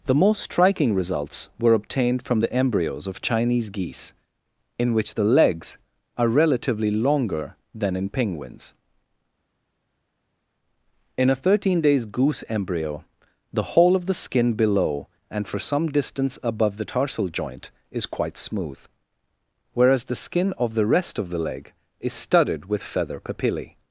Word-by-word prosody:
The 130 - +3
most 200 +7 +4
striking 175 - +3
results 90 -6 0
were 115 -1 +5
obtained 125 +3 0
from 125 -3 0
the 115 +1 +1
embryos 120 -7 0
of 95 - -8
Chinese 120 -1 +1
geese 95 -3 -4 0.7
in 120 -1 +1
which 110 -2 0
the 105 - 0
legs 105 - +3 0.4
are 120 - +3
relatively 125 -5 +2
longer 110 - -1 0.2
than 100 -4 -2
in 95 +1 -3
penguins. 100 - -5 2.4
In 130 0 +3
a 135 - +4
thirteen 185 +4 +2
days 145 -5 +3
goose 130 +8 0
embryo 85 -8 -4 0.5
the - - -3
whole 180 +2 +7
of 180 - -5
the 190 0 0
skin 120 -6 +2
below 100 -9 0 0.2
and 105 -1 -4
for 100 - -5
some 150 +3 0
distance 135 -2 0
above 110 -4 -1
the 110 - -4
tarsal 125 -6 -1
joint 65 -5 -7 0.2
is - - -2
quite - - -5
smooth, 85 -10 -3 0.9
whereas 125 0 +4
the 125 - -4
skin 185 +9 +1
of 120 -2 -1
the 110 -2 +2
rest 175 - +2
of 90 - -4
the 85 - -3
leg 80 - -6 0.3
is - - -3
studded - - +2
with 105 0 -2
feather - - -4
papillae. - - -4
115 Hz, 150 wpm, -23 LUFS, 100-135 Hz, 2.4 s, whole